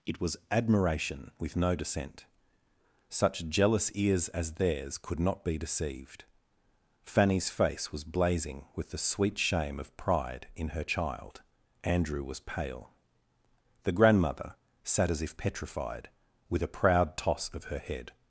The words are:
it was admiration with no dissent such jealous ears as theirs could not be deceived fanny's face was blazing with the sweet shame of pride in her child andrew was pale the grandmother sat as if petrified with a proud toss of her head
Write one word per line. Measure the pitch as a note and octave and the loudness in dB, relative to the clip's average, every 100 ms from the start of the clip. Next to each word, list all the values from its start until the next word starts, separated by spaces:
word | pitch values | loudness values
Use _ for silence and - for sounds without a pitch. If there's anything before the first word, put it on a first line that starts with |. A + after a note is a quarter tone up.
it | - E2 | -8 -2
was | F2 - _ | -4 -4 _
admiration | A2 A2+ G#2 F2+ D#2 - C#2+ - _ | 0 4 4 4 0 -4 -8 -12 _
with | D#2+ | -4
no | F2 F2+ | 2 2
dissent | F2 D2 E2 C2+ - - _ _ _ _ _ _ _ _ | 2 -2 -6 -8 -12 -20 _ _ _ _ _ _ _ _
such | - G2 - E2 | 0 0 0 -2
jealous | F2 G2+ A2 - | 4 4 4 0
ears | G2+ G2+ F#2 - | 0 2 2 0
as | E2+ D#2+ | -4 -4
theirs | D#2+ F#2 C#2+ C#2 - | 0 0 0 -4 -10
could | - E2+ | -6 0
not | F2+ - | 0 0
be | F2+ D#2 | -4 -4
deceived | D2+ - D#2 C2+ C2+ - - _ _ _ _ _ _ _ | -4 -4 -4 -6 -14 -20 -20 _ _ _ _ _ _ _
fanny's | - - G2+ F#2 - | 0 4 4 4 -2
face | - E2+ D2 - | 0 0 0 -8
was | D#2 | -8
blazing | D#2 F2 F2 F2 D2+ C2+ C2+ | -4 0 2 2 -4 -10 -10
with | - - | -10 -8
the | E2 | -6
sweet | - - G2+ - | -6 0 0 0
shame | - F2+ D2 C#2 | 0 0 -2 -6
of | C2+ - | -10 -6
pride | - E2+ B1+ B1+ - | 0 0 0 -10 -14
in | - D#2+ | -6 -6
her | - | -4
child | D2+ - D#2 B1 G#1 - _ _ _ _ | -4 -2 -2 -4 -12 -18 _ _ _ _
andrew | - F2 D#2 D2 | 0 2 2 -2
was | C2+ C2+ | -6 -10
pale | - - C#2+ B1+ - _ _ _ _ _ _ _ _ _ | -8 -6 -6 -8 -16 _ _ _ _ _ _ _ _ _
the | G2+ | -2
grandmother | F2 A2 G#2 D#2 C2 - - _ _ | 6 8 8 4 -2 -12 -14 _ _
sat | - - F2 | -4 0 2
as | D#2 | 0
if | D#2+ - | -4 -4
petrified | - - - - B1 A#1 - _ _ _ _ | -4 -4 -8 -6 -6 -8 -14 _ _ _ _
with | E2+ | -2
a | D#2+ - | -2 4
proud | F#2+ F2 D#2+ | 6 6 4
toss | - - - - | 2 -2 -2 -4
of | - | -10
her | - D2 | -8 -8
head | - C2+ A#1+ _ _ | -6 -8 -8 _ _